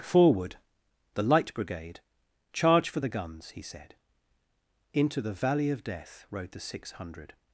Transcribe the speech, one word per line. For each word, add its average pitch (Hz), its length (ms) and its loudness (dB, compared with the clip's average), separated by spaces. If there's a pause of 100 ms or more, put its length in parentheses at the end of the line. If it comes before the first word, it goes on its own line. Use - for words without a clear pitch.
"Forward, 131 560 4 (560)
the 104 100 -2
Light 143 300 2
Brigade! 85 460 -8 (540)
Charge 165 360 4
for - 100 -6
the 135 100 -4
guns!" 82 420 -8
he - 120 -16
said: - 320 -18 (1000)
Into 143 300 2
the 107 100 -4
valley 143 380 0
of 131 140 -4
Death - 460 -10
Rode 92 220 -8
the 95 80 -12
six - 320 -12
hundred. 80 420 -14 (200)